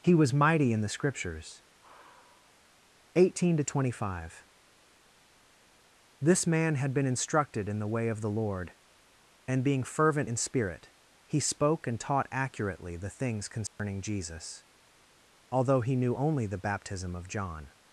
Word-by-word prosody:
He 175 +1 +8
was 155 -5 +6
mighty 145 -3 +5
in 110 - +1
the 105 - -2
Scriptures. 90 - -5 1.5
Eighteen 175 0 +5
to 145 - +2
twenty 125 -8 -2
five 80 -1 -12 1.7
This 175 +6 +5
man 160 -1 +3
had 140 -1 -1
been 140 +1 +1
instructed 125 -3 0
in 105 - -3
the 105 0 -4
way 115 +1 -1
of 110 -2 -3
the 110 -2 -2
Lord; 100 -5 -4 0.7
and 130 0 +1
being 140 -2 +2
fervent 155 +1 +2
in 120 -1 -5
spirit, - - -2 0.4
he 150 - 0
spoke 145 +2 +2
and 115 -3 -4
taught 135 +3 0
accurately 100 -10 -4
the 100 +4 -8
things 110 -5 -4
concerning 100 -2 -6
Jesus, 90 -6 -7 0.9
although 130 +1 +4
he 130 +2 0
knew 125 -1 +1
only 140 -2 0
the 105 0 -6
baptism 95 -2 -5
of 90 +1 -11
John. 85 -9 -7
120 Hz, 145 wpm, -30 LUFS, 100-145 Hz, 1.7 s, He